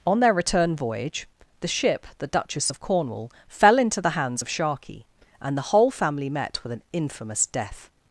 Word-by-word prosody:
On 190 +5 +3
their 240 -2 +7
return 175 -2 +2
voyage 115 -7 -5 0.3
the - - -5
ship, - - 0
the - - -7
Duchess 145 -2 -1
of 140 - -6
Cornwall, 125 - -3 0.2
fell 210 +3 +7
into 225 -6 +2
the 170 -2 +2
hands 125 -5 -2
of 120 - -10
Sharkey, 145 -7 -4 0.3
and 140 0 -4
the 140 +6 -5
whole 220 +5 +7
family 145 - -2
met 140 -1 -4
with 120 - -10
an 115 -3 -9
infamous 135 -10 -1
death. - - -8
145 Hz, 185 wpm, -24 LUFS, 125-180 Hz, 0.3 s, their